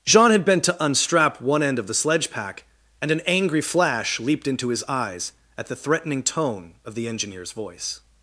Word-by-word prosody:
Jean 225 +3 +8
had 210 -4 +4
bent 190 -3 +4
to 175 -4 +2
unstrap 150 +2 +3
one 145 +5 +1
end 140 -3 0
of 115 -5 -5
the 110 - -7
sledge 155 +6 +1
pack - - -9 0.4
and 155 - -2
an 155 +1 +1
angry 180 -3 +2
flash 150 - +1
leaped 145 +6 -2
into 130 -2 -2
his 115 -2 -2
eyes 115 -11 -4 0.2
at - - -9
the - - -7
threatening 150 -3 -2
tone 105 - -2
of 110 - -14
the 115 0 -5
engineer's 100 -6 -7
voice. 110 -2 -8
140 Hz, 195 wpm, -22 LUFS, 115-160 Hz, 0.4 s, Jean